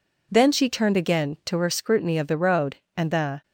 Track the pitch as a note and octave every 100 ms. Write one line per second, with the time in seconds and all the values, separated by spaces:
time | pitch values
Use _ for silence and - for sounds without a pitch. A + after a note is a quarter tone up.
0 | _ _ _ G#3 C4+ C#4+ B3+ - G#3+ F#3+
1 | E3+ E3+ C#3+ D#3 - E3+ F3 - - A3+
2 | E3+ D#3+ D3 D#3 F#3 F3 C#3+ - _ -
3 | D#3+ E3 D3 C#3 _